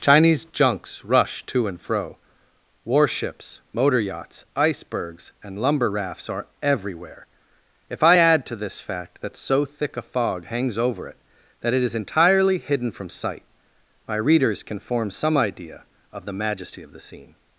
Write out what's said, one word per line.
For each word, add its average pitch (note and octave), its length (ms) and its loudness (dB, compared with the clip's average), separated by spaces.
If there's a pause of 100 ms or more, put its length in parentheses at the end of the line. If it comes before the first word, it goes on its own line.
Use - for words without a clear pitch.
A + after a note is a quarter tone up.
Chinese D#3 440 6
junks - 600 -2
rush A2+ 400 2
to A#2+ 220 0
and F2+ 120 -6
fro. G2 380 -4 (680)
Warships, - 760 0 (100)
motor B2 280 2
yachts, F2+ 460 -6 (100)
icebergs, G2+ 760 -4 (120)
and G2+ 180 -8
lumber B2+ 300 2
rafts F#2+ 360 -6
are G2 200 -8 (120)
everywhere. F#2+ 680 -4 (600)
If A#2+ 140 -4
I E3+ 160 8
add E3 300 4
to A#2+ 100 -6
this G2+ 240 -6
fact F2+ 400 -8
that - 160 -6
so C#3 300 0
thick - 320 -8
a A2+ 40 -6
fog G2+ 440 -4
hangs A#2 320 -2
over A2+ 280 -2
it - 120 -14 (420)
that A#2+ 140 0
it B2+ 100 2
is A2 100 -2
entirely F#3+ 640 2
hidden B2 340 -2
from F2+ 180 -10
sight, - 340 -6 (640)
my G#2+ 80 -4
readers B2 480 2
can G2+ 160 -8
form A#2 300 -2
some D#3 260 -2
idea F#2+ 480 -2 (300)
of G2 100 -10
the F#2+ 100 -8
majesty G2 480 -6
of D2+ 120 -20
the D#2+ 80 -16
scene. D2+ 340 -18 (240)